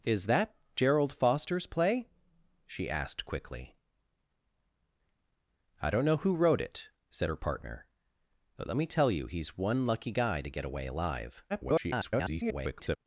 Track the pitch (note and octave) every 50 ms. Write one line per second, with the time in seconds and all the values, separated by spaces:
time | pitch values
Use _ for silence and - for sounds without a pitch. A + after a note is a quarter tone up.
0 | - A#2 A2+ G2 F2+ G2 A#2+ D#3+ A3 - - _ _ _ _ - C3 C3 D3 D3+
1 | C#3+ C#3 - - B2+ A#2+ C3 D3+ - - - - - - - E3 E3 F#3+ A#3 B3+
2 | A#3 _ _ _ _ _ _ _ _ _ _ _ _ _ - - F#2 A#1 D2 D2+
3 | C2+ - - - - - - C#2+ - - B1+ A#1+ B1+ - _ _ _ _ _ _
4 | _ _ _ _ _ _ _ _ _ _ _ _ _ _ _ _ _ _ _ _
5 | _ _ _ _ _ _ _ _ _ _ _ _ _ _ _ _ - D2 - A2+
6 | C#3 D#3 D#3 D3+ - F#3+ F#3 D#3+ E3+ E3+ C#3+ - - - - - - - _ _
7 | _ _ - - - E2 D#2+ - - D#2+ C#2 - B1 A1+ A1+ A#1 - _ _ _
8 | _ _ _ _ _ _ _ _ _ _ _ - - - F#2+ C3+ E3 D#3 - E3
9 | D3 B2+ G2 D2+ C2 A1+ - E2+ D2+ - - - F#2 G#2 A#2+ C3 B2+ A#2+ A2+ -
10 | - A#2+ G2+ B2 A#2+ A2+ F2 D2 C2 C#2 C#2+ C#2+ C#2 C#2 C2 C#2 C2+ C2 C2 D#2
11 | F2 E2+ C#2 A#1+ A1+ A1+ - - _ _ G3+ - - C3 D3+ E3 - - - A#2
12 | - - - B2+ - - D#2 E2 A#3 A3+ - C#2+ C2+ C#2+ - - - - D#2+ _
13 | _